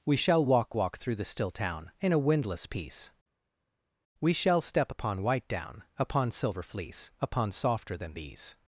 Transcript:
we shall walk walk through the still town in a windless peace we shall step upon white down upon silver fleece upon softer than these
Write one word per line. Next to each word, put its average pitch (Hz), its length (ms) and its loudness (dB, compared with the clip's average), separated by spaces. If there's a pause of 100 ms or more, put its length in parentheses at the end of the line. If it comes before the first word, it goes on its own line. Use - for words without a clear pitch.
we 147 140 4
shall 165 260 6
walk 123 320 4
walk 98 220 0
through 117 200 -4
the 101 100 -4
still 98 240 -2
town 85 500 -6
in 185 140 2
a 156 40 4
windless 135 480 2
peace - 460 -8 (1080)
we 165 140 4
shall 175 260 4
step - 320 0
upon 98 320 -2
white 123 240 0
down 104 380 -8 (120)
upon 127 360 0
silver 95 300 -2
fleece - 580 -8
upon 113 320 0
softer 117 440 -2
than 82 160 -8
these 76 440 -10 (220)